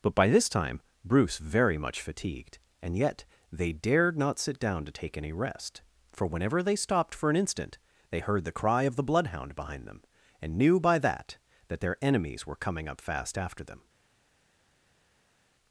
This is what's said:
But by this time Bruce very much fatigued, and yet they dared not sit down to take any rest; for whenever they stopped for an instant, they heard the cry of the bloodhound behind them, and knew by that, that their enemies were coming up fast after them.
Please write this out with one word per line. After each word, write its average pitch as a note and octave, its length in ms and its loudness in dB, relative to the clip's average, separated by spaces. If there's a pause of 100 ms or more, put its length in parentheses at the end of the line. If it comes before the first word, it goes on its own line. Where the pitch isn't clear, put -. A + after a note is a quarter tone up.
But G2+ 140 0
by G2 120 8
this F#3+ 220 4
time C#2 320 -2 (240)
Bruce A2 320 4
very D#2+ 400 2
much C#2 240 -6
fatigued, - 580 -8 (220)
and F2 140 -4
yet B2+ 300 -2 (260)
they E2+ 200 -2
dared D#3 460 2
not C#3+ 220 0
sit C#3 200 -4
down F2+ 260 0
to D2 60 -12
take - 240 -8
any D2+ 160 -6
rest; - 520 -8 (280)
for - 140 -2
whenever F#2+ 380 0
they G3+ 120 2
stopped F#3 380 0
for - 160 0
an D3+ 60 4
instant, F3+ 420 -2 (320)
they E2+ 120 -2
heard G2+ 240 0
the E2 120 -6
cry A2+ 240 2
of C3+ 140 0
the C3+ 100 0
bloodhound G2 480 0
behind C#2+ 340 -10
them, G1+ 140 -16 (400)
and D#2 160 -4
knew D#3+ 220 6
by E3+ 180 4
that, - 400 -2 (300)
that E2 140 -4
their F2+ 220 0
enemies F#2+ 440 0
were D2 80 -8
coming D#2+ 320 -4
up C#2 120 -8
fast - 380 -6
after F2+ 260 -6
them. - 200 -16 (1900)